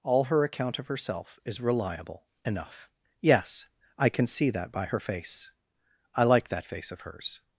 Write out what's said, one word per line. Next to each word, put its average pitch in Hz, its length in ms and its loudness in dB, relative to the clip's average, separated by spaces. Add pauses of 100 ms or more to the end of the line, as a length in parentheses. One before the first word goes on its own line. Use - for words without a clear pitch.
All 131 220 4
her 147 180 2
account 156 360 -4
of 127 80 -12
herself 95 580 -6
is 117 160 -6
reliable 98 640 -2 (200)
enough - 460 -6 (300)
yes, - 480 2 (280)
I 135 120 4
can 123 180 2
see - 220 2
that 95 220 -4
by 98 160 -4
her 104 120 -2
face. - 540 -4 (640)
I 120 100 4
like 120 240 6
that 85 180 -6
face - 240 -8
of 90 120 -12
hers. - 400 -10 (160)